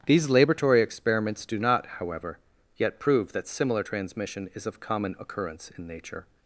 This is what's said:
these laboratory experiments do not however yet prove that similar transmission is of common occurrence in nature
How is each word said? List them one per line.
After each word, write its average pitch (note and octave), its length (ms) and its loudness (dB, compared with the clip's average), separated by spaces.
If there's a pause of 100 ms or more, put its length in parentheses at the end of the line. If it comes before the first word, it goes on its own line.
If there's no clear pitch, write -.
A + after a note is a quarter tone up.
these D3+ 220 4
laboratory C3+ 520 6
experiments G#2+ 640 -2
do G#2+ 160 -4
not A#2+ 260 2 (120)
however E2+ 420 -8 (380)
yet G#2+ 220 -2
prove B2 340 2
that F#2+ 140 -4
similar A#2 360 0
transmission G2 720 -6
is G#2 140 -8
of G#2+ 120 -8
common G#2 400 -2
occurrence F2 580 -10
in E2+ 100 -12
nature E2 400 -12 (180)